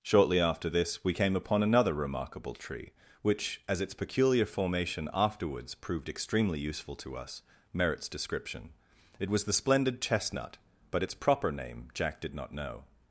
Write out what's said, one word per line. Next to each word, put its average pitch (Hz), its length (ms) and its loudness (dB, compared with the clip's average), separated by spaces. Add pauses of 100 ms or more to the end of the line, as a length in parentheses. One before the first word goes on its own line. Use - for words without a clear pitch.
Shortly 90 360 8
after 85 300 2
this 85 340 0
we 92 100 2
came 98 220 2
upon 101 280 2
another 107 300 4
remarkable 65 600 -4
tree, 60 380 -12 (300)
which, - 460 0
as 92 140 0
its 95 120 -4
peculiar 127 520 2
formation 90 680 -2
afterwards 80 640 -2
proved 82 340 -6
extremely 95 500 0
useful 73 380 -6
to 65 180 -10
us, - 280 -12 (300)
merits 85 360 0
description. - 640 -6 (480)
It 95 100 -4
was 101 140 2
the 104 100 0
splendid 131 480 2
chestnut, - 560 -2 (320)
but 87 140 0
its - 100 -6
proper - 380 2
name 62 420 -10
Jack 78 260 -4
did 71 140 -8
not 71 200 -8
know. 67 300 -8 (260)